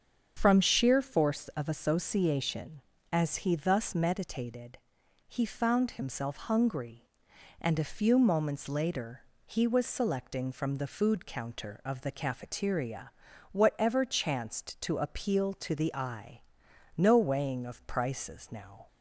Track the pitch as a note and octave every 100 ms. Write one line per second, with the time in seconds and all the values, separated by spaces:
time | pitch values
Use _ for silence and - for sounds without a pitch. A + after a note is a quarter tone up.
0 | _ _ _ - G#3 G3 - - A#3+ C4+
1 | C4 E3 D3 - - - C#3+ D3+ - D#3+
2 | - G#3 E3+ C#3 - A2+ - D#3 _ _
3 | _ E3+ E3+ - F#3+ E3+ F#3 G3 - E3+
4 | E3 F#3 F3+ - A#2+ A#2+ A#2+ - _ _
5 | _ _ _ - A3+ - A#3 B3 B3+ -
6 | C3 - C#3 - - A3 A#3+ D3 A#2+ A#2
7 | _ _ _ - - - - D#3+ D3+ -
8 | G#3+ B3 A#3+ D#3+ D3+ C#3+ - D3 E3 D3
9 | A2+ B2 - _ _ A3 A#3 B3 B3 -
10 | A3+ C3 - C3 C3 - C#3 C#3 C#3 -
11 | G#3+ G#3+ - - A#2 - G#2 G2+ C3+ C3
12 | C#3 - C#3+ A#2+ - - G3+ F#3 A#2+ G2+
13 | B2+ _ - - - G3 G#3+ - A3+ B3+
14 | B3+ - E3 C3 A#2 - - - - D#3+
15 | D3 - - G3 G3 G3 - D3 D#3+ C#3
16 | C3 A2+ G#2 A#2+ - _ _ - - -
17 | F#3+ A#3+ E3 C#3 C#3 B2+ B2 - - -
18 | B2 C3+ - - - A2+ F#2+ - - _